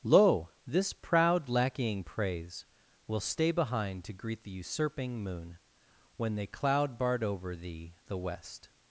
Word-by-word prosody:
Lo! 135 - +7 0.2
this 190 +4 +1
proud, 170 -2 +4
lackeying 125 -4 +1
praise 85 -1 -4 0.4
Will 110 0 -2
stay 160 - +2
behind 110 - -1
to 105 - -8
greet 115 +3 -7
the 105 - -12
usurping 125 - -3
moon, 85 -3 -8 0.6
When 115 -1 -1
they 105 -1 -3
cloud 140 0 +1
barred 125 -1 +1
over 95 -4 -3
thee 85 -1 -11
the 95 - -4
West. 90 -1 -8
110 Hz, 140 wpm, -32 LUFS, 90-135 Hz, 0.6 s, Lo